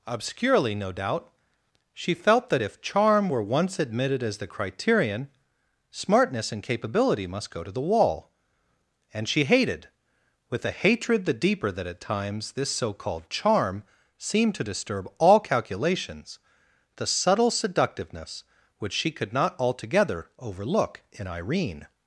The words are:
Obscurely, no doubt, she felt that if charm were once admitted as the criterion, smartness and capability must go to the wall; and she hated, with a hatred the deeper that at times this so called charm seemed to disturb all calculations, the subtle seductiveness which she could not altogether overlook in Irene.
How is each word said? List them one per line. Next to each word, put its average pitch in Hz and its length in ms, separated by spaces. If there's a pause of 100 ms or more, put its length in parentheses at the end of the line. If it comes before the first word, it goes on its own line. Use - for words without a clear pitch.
Obscurely, 131 640
no 98 180
doubt, 98 380 (640)
she - 200
felt 233 360
that 131 140
if - 200
charm 208 480
were 120 140
once 160 360
admitted 127 440
as 107 140
the 98 100
criterion, 127 800 (640)
smartness 185 600
and 107 120
capability 117 640
must 95 240
go 85 120
to 98 80
the 127 100
wall; 165 500 (840)
and 110 140
she 151 160
hated, 131 460 (600)
with 120 140
a 104 80
hatred 226 540
the 151 80
deeper 143 360
that 90 160
at 87 140
times 104 540
this 139 180
so 107 220
called 82 360
charm 113 540 (340)
seemed 214 380
to - 80
disturb 98 560
all 196 220
calculations, 113 1000 (560)
the 113 120
subtle 214 440
seductiveness 120 960 (340)
which 101 140
she - 180
could 107 240
not 151 240
altogether 123 800
overlook 120 720
in - 160
Irene. 90 640 (180)